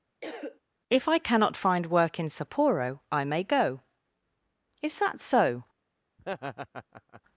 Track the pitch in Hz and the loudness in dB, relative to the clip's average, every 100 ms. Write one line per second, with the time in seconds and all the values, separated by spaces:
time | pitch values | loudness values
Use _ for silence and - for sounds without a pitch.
0 | _ _ 311 - 277 - _ _ _ 254 | _ _ -14 -12 -12 -14 _ _ _ 2
1 | 320 320 - 226 196 - 190 180 165 170 | 4 0 2 2 2 2 0 0 2 2
2 | 165 - 156 - 147 - 294 170 127 139 | 2 0 -6 -6 -6 0 2 2 -2 -6
3 | _ 147 143 156 190 277 165 131 _ _ | _ -2 0 -2 0 0 0 -2 _ _
4 | _ _ _ _ _ _ _ _ 302 - | _ _ _ _ _ _ _ _ -6 -2
5 | 403 - - 247 151 123 - _ _ _ | -4 -2 2 4 4 0 -12 _ _ _
6 | _ _ - 180 139 127 139 131 - 113 | _ _ -10 -8 -10 -10 -14 -14 -18 -20
7 | _ 117 _ | _ -20 _